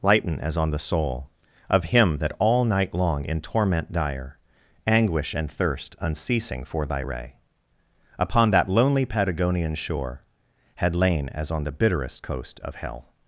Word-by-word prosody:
Lighten 100 -7 +3
as 80 +3 -3
on 80 -1 +1
the 75 - -2
soul 75 -5 -1 0.4
Of 95 -3 +4
him 90 -3 +5
that - - -2
all 120 +3 +4
night 95 -4 +1
long 85 -5 0
in 80 +1 -3
torment 95 -3 0
dire, 70 -5 -4 0.5
Anguish 110 -9 +3
and 80 -2 -2
thirst - - -3
unceasing 80 - -1
for 75 0 -3
thy 70 -2 -3
ray 65 0 -7 0.8
Upon 115 -2 +3
that 95 -1 +5
lonely 130 +7 +4
Patagonian 90 -7 0
shore 70 -4 -4 0.5
Had 90 -1 0
lain 85 -6 +2
as 75 +3 -5
on 80 -2 -2
the 75 - -4
bitterest 75 -4 0
coast 65 - -8
of - - -10
Hell. - - -10
80 Hz, 160 wpm, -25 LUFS, 75-95 Hz, 0.8 s, him